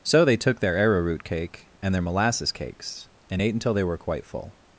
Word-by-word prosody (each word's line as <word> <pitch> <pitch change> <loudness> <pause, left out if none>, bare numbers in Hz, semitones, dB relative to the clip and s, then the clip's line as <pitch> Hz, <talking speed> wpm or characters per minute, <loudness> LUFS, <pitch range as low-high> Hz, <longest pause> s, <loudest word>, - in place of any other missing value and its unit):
So 160 +3 +7
they 120 -4 +5
took 130 -1 +1
their - - +1
arrowroot 90 -6 +2
cake, 85 0 -7
and 95 -1 -1
their 95 - +1
molasses 100 +7 +1
cakes, - - -10 0.2
and 95 0 -2
ate 110 +2 +1
until 115 0 0
they 100 -2 +1
were 85 -2 -2
quite - - -6
full. - - -12
100 Hz, 215 wpm, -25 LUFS, 85-115 Hz, 0.2 s, So